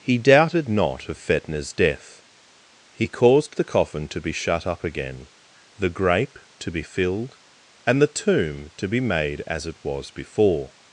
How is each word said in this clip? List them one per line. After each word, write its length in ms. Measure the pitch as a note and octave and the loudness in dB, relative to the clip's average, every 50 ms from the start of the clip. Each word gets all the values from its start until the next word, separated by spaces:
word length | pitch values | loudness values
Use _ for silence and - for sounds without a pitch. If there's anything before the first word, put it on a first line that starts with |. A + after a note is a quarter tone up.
| _ | _
He 140 | - B2 | 0 0
doubted 500 | A#2+ A#2 C3+ C3+ C#3+ D#3+ D#3+ - E3+ D3+ | 4 6 6 8 8 6 4 0 -2 0
not 420 | A#2+ G#2+ G#2+ F2+ C#2 C2 C2 - - | 0 2 2 2 2 0 -6 -10 -12
of 80 | D#2 - | -12 -10
Fetnah's 540 | - - E2+ D2 - - D#2 D2+ C#2+ - - | -2 0 0 0 0 -4 -6 -6 -6 -6 2
death. 500 | - F#2 D#2+ C#2 - - - - - _ _ _ _ _ _ _ _ _ _ _ _ _ _ | 2 2 2 2 -2 -12 -20 -20 -20 _ _ _ _ _ _ _ _ _ _ _ _ _ _
He 160 | _ - A2+ | _ -4 -4
caused 480 | A#2 - - B2 A#2+ C3 D3 D3 - - | -4 0 4 6 6 6 6 2 0 -4
the 80 | - E3 | -6 -6
coffin 440 | - - G#2 E2 - - D#2 D#2 | 0 0 0 0 0 -2 -8 -8
to 120 | D2+ - E2+ | -6 -8 -6
be 120 | D#2 E2 | -6 -6
shut 340 | D#2 - - F#2+ E2+ E2+ - | -6 -4 -2 -2 -2 -2 -2
up 180 | F#2+ E2+ - - | -6 -6 -4 -6
again, 440 | E2+ D2 D2+ C2+ C2 C2 C2 C2 - _ _ _ _ _ _ _ _ _ | -8 -6 -6 -8 -8 -10 -14 -18 -20 _ _ _ _ _ _ _ _ _
the 120 | - G2 F2+ | -4 -4 -4
grape 500 | F2 F#2 F#2+ F2+ F2+ A2 C3+ - _ - - _ _ _ | -2 0 0 2 2 0 0 -4 _ -20 -20 _ _ _
to 120 | - F#2+ | -10 -6
be 120 | E2+ E2 D#2+ | -6 -6 -8
filled, 540 | - - - F#2 F2+ F#2 G#2 A#2+ C3+ - _ _ _ _ _ _ _ _ _ _ | -6 -4 -2 -2 -2 -2 -4 -8 -10 -14 _ _ _ _ _ _ _ _ _ _
and 160 | B2 B2 C#3 | 0 2 2
the 60 | D3 | 2
tomb 640 | D3 _ - - G#3 F#3+ C3+ F2+ D#2 D2 C#2+ D2 D#2+ _ | 0 _ -4 -2 0 0 2 0 -2 -4 -10 -12 -16 _
to 100 | - G#2 | -8 -6
be 140 | F#2+ G#2+ B2 | -4 -2 -2
made 420 | C3 A2+ F2+ D#2+ D2+ D2 D2 C#2+ - | -2 0 0 0 -2 -2 -4 -8 -8
as 220 | - E2 D#2 D#2 | -6 -6 -6 -6
it 80 | E2 D2+ _ - | -10 -12 _ -8
was 280 | - C#2 C#2 C#2+ - | -6 -6 -6 -8 -12
before. 600 | _ - C#2 - - - G#2+ G2 E2+ D2 C2+ B1+ _ _ _ _ | _ -14 -16 -8 0 2 4 4 4 0 -4 -10 _ _ _ _